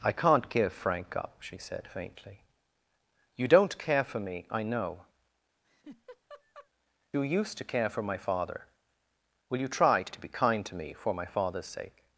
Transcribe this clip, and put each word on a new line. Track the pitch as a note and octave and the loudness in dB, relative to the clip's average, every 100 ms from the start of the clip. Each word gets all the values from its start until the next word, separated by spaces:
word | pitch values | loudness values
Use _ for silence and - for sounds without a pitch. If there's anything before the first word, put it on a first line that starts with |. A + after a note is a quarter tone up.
"I | G#2+ | 0
can't | - E3+ D3 A#2 | 4 6 6 4
give | A#2+ G2 | 0 0
Frank | - F#2+ F2+ F#2 - | 0 -2 -2 -4 -6
up," | - - | -6 -12
she | - F#2 | -16 -14
said, | - F#2 - | -10 -10 -8
faintly. | F#2+ F2+ - G2+ G2 _ _ _ _ _ _ _ _ _ | -10 -10 -12 -18 -20 _ _ _ _ _ _ _ _ _
"You | - B2 | -4 8
don't | E3+ G3+ - | 8 8 -2
care | - C#3 | 0 0
for | B2+ A2+ | 2 -4
me, | G2 F2+ - | -4 -8 -4
I | A2 | -4
know; | G#2+ A#2+ F2+ F2 - _ _ _ _ _ _ _ D4+ A#3+ - A#4+ _ D5 _ D5 - _ _ _ _ | -2 -2 -2 -6 -16 _ _ _ _ _ _ _ -20 -20 -20 -20 _ -20 _ -20 -20 _ _ _ _
you | C#3+ | -2
used | C#3 F3+ G#3 - | 0 0 -2 -8
to | - | -4
care | B2 G#2+ | 0 0
for | - | 0
my | G#2 F#2+ | -4 -4
father. | - F#2 F2 - - _ _ _ _ _ _ _ _ | -2 -2 -2 -6 -14 _ _ _ _ _ _ _ _
Will | B2+ | -4
you | C3+ | -2
try | - D3+ G#2 | 4 6 6
to | F#2 | 0
to | - | -12
be | - | -12
kind | - A#2+ A2 G2 | 0 2 2 -4
to | F2+ | -8
me | D#2 | -10
for | - A2+ | -4 -4
my | F2+ F2+ | -4 -4
father's | G#2 F#2 F2+ - | -2 -2 -4 -8
sake?" | - - _ _ | -10 -12 _ _